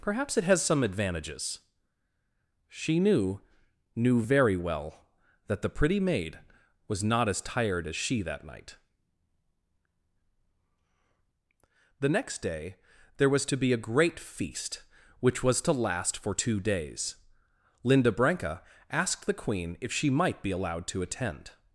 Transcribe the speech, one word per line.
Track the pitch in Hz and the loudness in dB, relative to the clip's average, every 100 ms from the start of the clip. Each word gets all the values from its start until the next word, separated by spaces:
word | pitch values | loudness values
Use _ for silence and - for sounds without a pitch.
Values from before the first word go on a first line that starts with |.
"Perhaps | - 214 285 | -2 -4 0
it | - | 0
has | 175 180 | 4 4
some | - 151 | 4 2
advantages." | 117 92 98 85 76 67 - - _ _ _ _ _ _ _ _ _ _ _ | 2 0 -2 -2 -8 -8 -10 -10 _ _ _ _ _ _ _ _ _ _ _
She | - - 160 | -8 0 2
knew | 196 170 95 101 _ _ _ _ _ | 4 4 2 -2 _ _ _ _ _
knew | - 120 120 | 0 4 4
very | 110 139 120 92 | 4 4 6 2
well | 87 76 78 - _ _ _ _ - | 0 -4 -6 -12 _ _ _ _ -6
that | 104 | -4
the | 101 | -4
pretty | - 151 202 | 0 2 2
maid | 190 131 80 - - _ _ _ _ | 0 0 -4 -10 -20 _ _ _ _
was | 98 | -2
not | 104 117 113 | 2 2 2
as | 92 | 0
tired | - 127 110 87 78 | -4 -2 -2 -2 -4
as | 80 | -6
she | - 123 | -4 -2
that | 82 73 | -4 -8
night. | 71 55 - - _ _ _ _ _ _ _ _ _ _ _ _ _ _ _ _ _ _ _ _ _ _ _ _ _ _ _ _ _ _ _ _ | -12 -18 -20 -20 _ _ _ _ _ _ _ _ _ _ _ _ _ _ _ _ _ _ _ _ _ _ _ _ _ _ _ _ _ _ _ _
The | 139 | 0
next | 196 277 - | 0 -2 -6
day | 98 80 82 - _ - - - | -6 -6 -10 -14 _ -20 -20 2
there | 139 | 4
was | 139 - | 4 0
to | 135 | 0
be | 127 | 2
a | 117 110 | 0 0
great | 120 170 - | 2 2 0
feast | - - 78 - - - - - - - | -16 -8 -8 -8 -10 -12 -18 -20 -20 0
which | 123 123 | 0 2
was | 127 123 | 0 2
to | - | 0
last | 139 110 90 85 - | 0 0 -2 -4 -4
for | 107 | -4
two | 95 - 107 | -2 -2 -2
days. | 98 95 73 57 - - - _ _ _ _ _ | 0 -2 -4 -8 -10 -10 -20 _ _ _ _ _
Linda | 120 135 120 | 4 6 6
Branca | 95 131 180 82 80 - - _ | 4 0 2 -4 -8 -14 -20 _
asked | 143 185 - - | -2 -2 -2 -4
the | 190 | -4
queen | - 98 85 85 | -2 -2 -4 -8
if | 117 | -6
she | - 147 | 0 2
might | 131 180 - | 2 0 -2
be | 98 | -4
allowed | 92 92 85 87 | -2 -4 -6 -6
to | 95 | -6
attend. | 90 - 120 71 - _ _ | -6 -4 -6 -6 -16 _ _